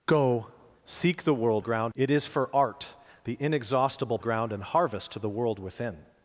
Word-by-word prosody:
Go, 130 Hz, -8 st, +4 dB, 0.4 s
seek 175 Hz, 0 st, +1 dB
the 155 Hz, -, +4 dB
world 115 Hz, -4 st, +1 dB
ground; 115 Hz, 0 st, -1 dB
it 135 Hz, +2 st, +1 dB
is 145 Hz, -1 st, +3 dB
for 140 Hz, -4 st, -1 dB
art 140 Hz, 0 st, +1 dB, 0.3 s
the 120 Hz, -, -5 dB
inexhaustible 135 Hz, -3 st, +1 dB
ground 115 Hz, -1 st, -2 dB
and 100 Hz, -1 st, -6 dB
harvest -, -, 0 dB
to -, -, -8 dB
the 110 Hz, -, -3 dB
world 110 Hz, 0 st, -2 dB
within!" 95 Hz, -2 st, -8 dB
120 Hz, 175 wpm, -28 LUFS, 110-135 Hz, 0.4 s, Go